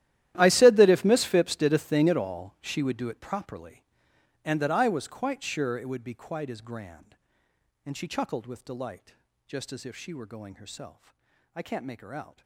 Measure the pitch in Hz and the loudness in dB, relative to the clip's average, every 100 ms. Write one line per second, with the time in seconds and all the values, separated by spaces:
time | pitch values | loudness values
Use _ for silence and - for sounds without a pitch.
0 | _ _ _ - 180 - 247 214 196 175 | _ _ _ 4 4 10 8 10 8 8
1 | 196 240 - 185 165 - 147 151 - 151 | 4 2 4 2 0 0 2 2 2 4
2 | 160 156 95 87 95 _ - - 135 117 | 4 4 -2 -8 -12 _ -8 -4 -4 -4
3 | 120 - - 202 - 92 82 - _ _ | -8 -10 -8 -8 -8 -16 -16 -20 _ _
4 | _ _ _ _ 156 156 147 175 254 160 | _ _ _ _ -4 -2 0 2 2 0
5 | - - 262 262 - - 131 120 127 131 | -6 -8 -6 -6 -8 -4 -4 -4 -6 -8
6 | 117 117 - 160 139 110 113 117 95 78 | -10 -16 -10 -10 -8 -12 -12 -14 -14 -20
7 | _ _ _ _ _ _ _ _ - 143 | _ _ _ _ _ _ _ _ -14 -12
8 | 170 - 269 131 117 123 - 123 123 90 | -8 -6 -6 -8 -10 -16 -14 -10 -10 -12
9 | _ _ _ _ _ 139 - 127 127 - | _ _ _ _ _ -12 -10 -12 -14 -14
10 | - 156 107 113 101 95 104 - 113 _ | -14 -14 -14 -14 -16 -16 -18 -16 -18 _
11 | _ _ _ _ _ 170 - 214 131 113 | _ _ _ _ _ -14 -8 -8 -8 -14
12 | 98 143 - _ | -14 -14 -14 _